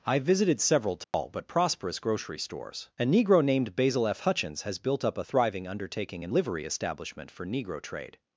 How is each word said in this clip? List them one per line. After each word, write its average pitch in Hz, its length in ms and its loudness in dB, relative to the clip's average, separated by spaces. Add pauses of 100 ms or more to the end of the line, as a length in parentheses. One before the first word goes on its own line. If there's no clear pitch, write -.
I 127 140 2
visited 170 420 4
several 107 360 2
tall - 360 -4
but - 160 -8
prosperous 165 520 0
grocery 104 400 -2
stores. - 580 -10
A 120 60 0
Negro 185 400 6
named 131 320 2
Basil 123 320 2
F. 104 140 -2
Hutchins 87 420 -2
has 95 160 -6
built 135 260 -2
up 113 100 0
a 95 80 -4
thriving 98 460 0
undertaking 95 580 -6
and 90 120 -4
livery 107 340 0
establishment 78 640 -6
for - 160 -12
Negro 95 340 -4
trade. - 380 -10 (200)